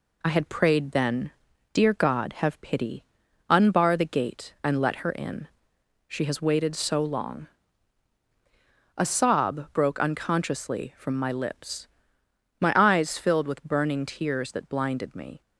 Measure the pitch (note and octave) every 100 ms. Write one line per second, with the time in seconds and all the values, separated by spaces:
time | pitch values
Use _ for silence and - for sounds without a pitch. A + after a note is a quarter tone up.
0 | _ _ E3 D#3+ D3+ - E3+ D3+ C#3+ C3+
1 | B2 B2 C3+ _ _ _ _ - A3 G#3
2 | D3 B2 A2+ - D#3 - - C#3+ A#2 -
3 | _ _ _ _ _ E3+ G#3 F3+ E3+ E3+
4 | E3 C#3+ B2 - - _ D3 C#3 C3+ -
5 | F3 - - - D3+ _ _ _ _ _
6 | _ - D3 C#3+ D#3 D#3 D#3 D#3+ - D3+
7 | D3+ C#3 - B1+ D#3 _ _ _ _ _
8 | _ _ _ _ _ _ _ _ _ -
9 | F3+ - B3 F3 G#2+ D3 D3 - C#3+ -
10 | D3+ D3+ - E3 - C#3 - B2 C#3 _
11 | - C3+ C3 B2+ B2+ - - - - _
12 | _ _ _ _ _ _ F3 - G#3 F#3
13 | D#3 - F3+ D#3+ C#3+ C#3 D3+ D3 D3+ C#3
14 | C#3 - D#3 C3 B2+ - - C3+ C3+ C3
15 | - F#2+ C2 - _